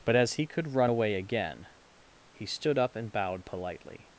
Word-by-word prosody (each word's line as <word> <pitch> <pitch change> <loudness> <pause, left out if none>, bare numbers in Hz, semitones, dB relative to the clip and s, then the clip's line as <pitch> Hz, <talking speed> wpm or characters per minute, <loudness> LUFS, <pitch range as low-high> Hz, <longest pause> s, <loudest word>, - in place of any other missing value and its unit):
But 115 - +5
as 120 -1 +6
he 150 - 0
could 155 -2 -4
run 125 -2 +5
away 115 -3 +3
again 95 +1 -3 0.7
he - - -11
stood 150 -3 0
up 125 -3 +2
and 110 -1 -7
bowed 95 -1 -2
politely. 90 -2 -10
115 Hz, 185 wpm, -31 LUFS, 95-130 Hz, 0.7 s, as